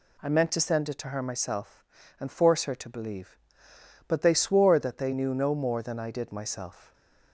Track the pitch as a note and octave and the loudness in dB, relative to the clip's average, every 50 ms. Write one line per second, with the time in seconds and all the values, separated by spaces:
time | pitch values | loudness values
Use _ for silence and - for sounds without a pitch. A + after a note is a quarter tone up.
0 | _ _ _ _ - C#3+ D3 D#3 E3 D#3+ - E3+ - - E3+ D3+ D3+ D3+ C#3 - | _ _ _ _ -4 0 2 2 2 2 0 -4 0 0 0 0 0 -4 -8 -8
1 | - C3+ C#3 C#3 B2+ B2+ B2 - - - A2 G2+ G#2 - _ _ _ _ _ - | -8 -8 -6 -6 -6 -6 -6 -6 -4 -4 -4 -6 -6 -10 _ _ _ _ _ -20
2 | - - _ _ C#3 C3 - - E3+ E3 E3 D#3 - C#3+ B2+ - - A#2 - A#2+ | -20 -20 _ _ -10 -10 0 4 4 4 4 4 0 -6 -6 -8 -10 -12 -10 -10
3 | A2 A2 G#2 F#2+ F#2 - _ _ _ _ _ _ - - - - - - - _ | -8 -8 -8 -8 -10 -14 _ _ _ _ _ _ -20 -20 -20 -20 -20 -20 -20 _
4 | _ _ E3 D3+ - E3+ E3 - - - G3 G3 G3 F#3+ E3+ D3 - B2+ - - | _ _ -4 4 4 4 4 4 0 2 4 6 6 8 6 4 2 -2 -6 -4
5 | C3+ C3 C3 C3 C3+ C3+ C3 C3 C#3 C#3+ D3+ D3 C#3 B2 A#2+ A#2 A2 B2 A#2 A#2 | -4 -4 -2 -2 -2 -2 0 0 0 0 0 0 0 -2 -2 -2 -4 -6 -8 -6
6 | A2+ A2+ A#2 B2 A#2+ - G#2 G#2 G#2 - - - F#2+ F2 - - - - _ _ | -8 -6 -6 -6 -6 -6 -8 -8 -8 -8 -8 -8 -10 -12 -12 -18 -20 -20 _ _
7 | _ _ _ _ _ _ | _ _ _ _ _ _